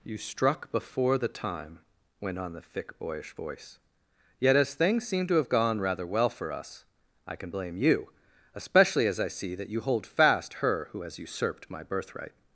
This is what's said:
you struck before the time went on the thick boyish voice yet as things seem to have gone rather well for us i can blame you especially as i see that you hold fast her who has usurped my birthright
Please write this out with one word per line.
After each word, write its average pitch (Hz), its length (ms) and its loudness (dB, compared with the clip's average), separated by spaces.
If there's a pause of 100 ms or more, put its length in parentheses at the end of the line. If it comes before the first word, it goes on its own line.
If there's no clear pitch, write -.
you 107 140 -8
struck - 540 -2
before 127 460 0
the 123 100 0
time 82 520 -6 (400)
went 92 200 -4
on 87 140 -6
the 80 80 -10
thick - 360 -8
boyish 78 360 -6
voice - 460 -10 (600)
yet 131 160 4
as 139 180 2
things 220 340 2
seem 185 200 -2
to 175 80 2
have 151 140 2
gone 113 300 2
rather 92 280 -2
well 113 220 2
for 82 220 -6
us - 340 -10 (420)
i - 80 -8
can 92 140 -10
blame 90 280 -6
you 123 340 2 (440)
especially 165 520 6
as 98 120 0
i 101 80 0
see 90 280 -6
that 95 140 -8
you 107 120 -2
hold 117 260 0
fast 127 480 4
her 92 360 -2
who 95 120 -8
has 85 160 -10
usurped 87 500 -6
my 82 140 -8
birthright 90 500 -6 (220)